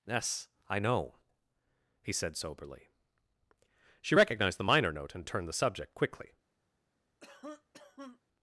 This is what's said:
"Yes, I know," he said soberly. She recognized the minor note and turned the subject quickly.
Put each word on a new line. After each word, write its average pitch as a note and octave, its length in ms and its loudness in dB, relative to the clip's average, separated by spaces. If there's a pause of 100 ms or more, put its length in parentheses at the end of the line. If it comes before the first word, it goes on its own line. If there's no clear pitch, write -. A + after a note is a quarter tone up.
"Yes, - 420 -2 (200)
I G2 100 2
know," G2+ 360 0 (840)
he G2+ 120 -4
said E2 240 -2
soberly. D2 500 -10 (1120)
She - 160 2
recognized A2 460 4
the G2 120 2
minor B2 220 6
note D2 240 -8
and E2+ 100 -10
turned F2 220 -4
the D#2+ 60 -6
subject G2+ 400 -2
quickly. - 400 -4 (2000)